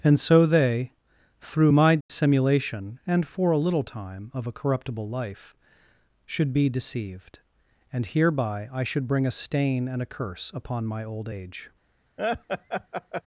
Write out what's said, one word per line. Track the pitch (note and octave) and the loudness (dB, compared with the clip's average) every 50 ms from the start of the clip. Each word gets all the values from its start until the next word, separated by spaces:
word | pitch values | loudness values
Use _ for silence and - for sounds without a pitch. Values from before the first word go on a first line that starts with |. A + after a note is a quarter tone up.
| - | 8
And | D3+ D3 C#3 | 6 6 6
so | - - E3 E3 E3 | 6 6 6 8 8
they, | D#3 D#3+ D#3+ C#3 B2 A#2 A#2+ B2+ - _ _ _ _ _ _ _ _ _ _ | 6 4 2 4 2 0 -2 -4 -6 _ _ _ _ _ _ _ _ _ _
through | - - - D#3 D#3 D3+ | -20 -6 2 4 6 6
my | C#3+ D3 D#3 D#3+ E3 | 8 8 6 6 4
dissimulation, | D#3 - - - - D#3 C#3+ C#3 C3+ C3 C3+ C#3+ C#3 - - - G#2 G2 G2 A#2 - _ | 2 0 -6 -2 0 2 4 4 4 4 4 2 2 0 -2 -8 -8 -10 -12 -14 -12 _
and | - F3 F3 E3 | 0 0 0 0
for | - - - F#3 F3 | -2 -4 -2 0 2
a | D#3+ D3 | 2 2
little | D3+ F3+ F3 D#3 C3 | 2 0 0 -2 -2
time | - - A#2 G2 F#2 F#2+ F#2+ G2+ A2+ - | -4 -10 -12 -12 -10 -12 -12 -14 -8 -8
of | C3 A2+ | -8 -8
a | A#2+ | -6
corruptible | - - - C#3 C3+ B2 - - A#2+ A2 G#2+ G#2 | -10 -4 -2 -2 -2 -2 -4 -8 -8 -6 -6 -6
life, | A#2 B2+ B2 G2+ G2 - - - _ _ _ _ _ _ _ _ _ _ _ _ _ _ _ | -6 -6 -6 -8 -10 -12 -18 -20 _ _ _ _ _ _ _ _ _ _ _ _ _ _ _
should | - - - D#3+ C#3 B2+ | -8 -2 -2 -2 0 2
be | C#3+ C#3+ C#3 | 2 2 2
deceived, | A#2+ B2+ - - - B2 G#2+ F#2+ F#2 F2+ _ - - _ _ _ _ _ _ _ _ _ _ _ | 0 -2 -6 -4 -6 -6 -6 -8 -10 -14 _ -20 -20 _ _ _ _ _ _ _ _ _ _ _
and | - B2 A#2 | -6 -6 -6
hereby | F#2+ - D#3 D#3+ E3+ D3+ C3+ A#2+ G#2+ G#2 G#2 G#2 A#2+ | -2 2 2 4 4 2 0 -2 -2 -4 -6 -8 -8
I | B2+ C3 B2+ | -6 -4 -4
should | - - D3 C3 | -2 -2 -4 -2
bring | A#2+ C3+ C3+ C3+ | 0 0 0 0
a | B2+ | 0
stain | - - - - - C#3+ C#3+ C#3 C3 B2+ B2 | -2 -4 -4 -2 0 0 0 2 0 0 -2
and | C3 C3 B2 | -2 -4 -6
a | B2 | -6
curse | _ - - B2+ G2 F2+ - - - - | _ -8 -8 -8 -8 -8 -10 -12 -10 -10
upon | A#2 _ - B2+ A#2 A2+ | -12 _ -6 -6 -4 -4
my | A2 A2 A2 A2 | -4 -6 -6 -8
old | A2 A2 G#2+ A2 | -8 -8 -8 -8
age. | A2+ G#2+ G2 F#2 F#2 F2+ - - - _ _ _ _ _ _ _ _ _ - - A3 A#3+ - _ - F#3+ - _ _ - C#4+ - _ - - _ _ - F3 _ _ | -8 -10 -10 -12 -12 -14 -16 -18 -18 _ _ _ _ _ _ _ _ _ -6 -4 -4 -4 -6 _ -10 -10 -10 _ _ -10 -10 -10 _ -12 -12 _ _ -12 -12 _ _